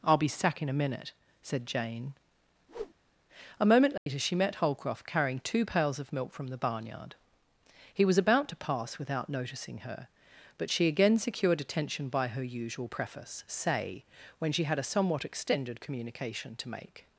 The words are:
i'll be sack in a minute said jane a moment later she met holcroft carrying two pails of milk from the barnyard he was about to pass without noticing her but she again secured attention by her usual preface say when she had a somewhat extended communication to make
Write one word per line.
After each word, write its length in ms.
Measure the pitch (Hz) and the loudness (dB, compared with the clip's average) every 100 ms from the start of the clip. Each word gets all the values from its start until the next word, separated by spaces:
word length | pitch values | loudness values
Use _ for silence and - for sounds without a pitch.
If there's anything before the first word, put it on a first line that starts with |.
i'll 140 | 160 156 | 6 6
be 100 | 151 | 4
sack 340 | - 175 - | 2 0 0
in 60 | 147 | -2
a 40 | |
minute 400 | 139 143 117 - _ _ _ | 0 0 -2 -10 _ _ _
said 240 | - 139 120 | -6 -6 -2
jane 480 | 127 113 117 131 135 _ _ _ _ _ - - _ _ _ _ - - - | -4 -4 -6 -10 -12 _ _ _ _ _ -12 -12 _ _ _ _ -20 -20 2
a 60 | 208 | 6
moment 280 | 233 277 | 8 6
later 240 | 294 147 135 | 2 -6 -4
she 160 | - | -2
met 220 | 180 190 - | 0 0 2
holcroft 500 | 160 139 139 113 - | 0 0 -4 -6 -2
carrying 320 | 170 139 127 | 0 0 -2
two 240 | - 226 | -2 0
pails 360 | 226 180 151 131 | 2 2 0 -2
of 120 | 139 | -6
milk 200 | 139 127 | -6 -6
from 160 | - 131 | -8 -10
the 100 | 127 | -2
barnyard 560 | 127 113 110 113 - - _ _ _ _ _ - - | -2 -2 -8 -12 -14 -18 _ _ _ _ _ -20 -10
he 100 | - | 4
was 140 | 196 185 | 6 6
about 300 | 190 247 285 | 6 4 4
to 80 | - | -8
pass 420 | - 131 117 - | -4 -4 -4 -8
without 320 | 139 135 - | -4 -4 -2
noticing 480 | 139 127 131 - 117 | -4 -4 -8 -10 -10
her 280 | 120 - - _ _ - - - | -10 -12 -14 _ _ -20 -20 -8
but 120 | 165 | -4
she 180 | - 165 | 2 2
again 300 | 151 202 220 | 6 6 6
secured 420 | - - 185 156 | 2 2 2 4
attention 480 | 139 - 143 - 139 | 0 -2 -2 -4 -2
by 200 | 135 123 | 0 0
her 160 | 120 | -4
usual 440 | 127 120 117 - 120 | -6 -6 -6 -6 -6
preface 580 | - 127 143 127 - - | -6 -6 -8 -14 -16 -12
say 580 | - 175 127 98 95 _ - - _ | -4 0 0 -2 -8 _ -20 -20 _
when 160 | 160 | -2
she 100 | 147 | 0
had 160 | 151 147 | 0 -2
a 100 | 131 | 0
somewhat 360 | 214 190 151 - | 2 2 0 -4
extended 560 | - - 175 123 117 | -8 -2 -2 -2 -8
communication 760 | - 131 117 - 123 107 127 113 | -8 -6 -6 -6 -8 -8 -12 -12
to 140 | 127 | -10
make 360 | 107 - - _ | -10 -12 -20 _